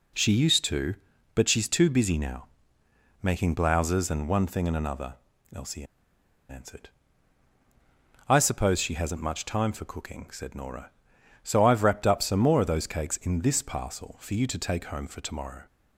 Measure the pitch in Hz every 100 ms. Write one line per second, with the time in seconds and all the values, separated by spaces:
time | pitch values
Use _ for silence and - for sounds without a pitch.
0 | _ - - 107 156 - - 71 69 98
1 | _ _ _ - 110 117 107 - 170 127
2 | 101 80 69 64 - _ _ _ _ _
3 | _ _ 98 87 90 78 82 82 82 92
4 | 87 78 73 98 92 95 85 80 76 67
5 | 65 64 _ _ _ - - 85 71 _
6 | _ _ _ _ _ 67 64 - - _
7 | _ _ _ _ _ _ _ _ _ _
8 | _ _ - 139 - - 101 90 - 80
9 | 80 82 78 78 - 110 110 101 - -
10 | - - - - 71 69 65 62 - _
11 | _ _ _ _ - 110 113 117 104 98
12 | 104 - - 98 127 156 87 80 - 82
13 | 76 - 90 90 113 143 - 69 64 -
14 | - - - 104 127 85 - 87 - 73
15 | 71 - - 76 67 - - _ _